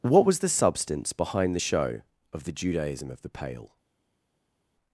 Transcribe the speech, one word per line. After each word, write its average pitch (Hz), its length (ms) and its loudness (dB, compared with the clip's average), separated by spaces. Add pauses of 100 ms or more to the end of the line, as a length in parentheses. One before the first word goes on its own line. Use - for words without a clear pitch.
What 165 220 8
was 190 140 4
the 185 100 -2
substance - 640 0
behind 92 420 0
the 90 40 -2
show 67 460 -2 (300)
of 76 120 -10
the 85 80 -6
Judaism 73 580 -4
of 64 120 -14
the 71 60 -14
Pale? 62 440 -12 (1200)